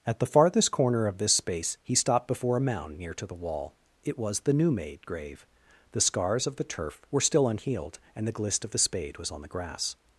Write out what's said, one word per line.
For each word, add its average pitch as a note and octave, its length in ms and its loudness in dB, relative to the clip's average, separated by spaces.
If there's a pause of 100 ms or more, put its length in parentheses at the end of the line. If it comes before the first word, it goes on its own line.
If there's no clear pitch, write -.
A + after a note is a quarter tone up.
At - 160 -2
the B2 60 4
farthest F3 460 6
corner A#2+ 340 2
of F#2+ 140 -2
this G#2 140 2
space - 500 -2
he B2 100 -2
stopped B2 340 2
before B2 300 0
a C3 40 2
mound D#2+ 360 -2
near E2+ 160 -8
to - 140 -8
the F2+ 80 -10
wall. D#2+ 400 -6 (280)
It C#3+ 140 -4
was G#2+ 240 -2
the C#3+ 120 4
new D#3+ 180 4
made D#2 340 -4
grave. D2 420 -10 (460)
The A2+ 80 -4
scars G#2 480 0
of C3 80 -6
the D3 80 -6
turf - 380 -8 (100)
were C#3+ 80 2
still C#3 300 4
unhealed, G2+ 500 -4 (160)
and A2 100 -4
the A2+ 60 0
glist G#2 320 -2
of G#2+ 80 -10
the - 60 -4
spade D2+ 400 -2
was E2+ 120 -10
on D2 120 -10
the D2+ 80 -14
grass. - 480 -6 (200)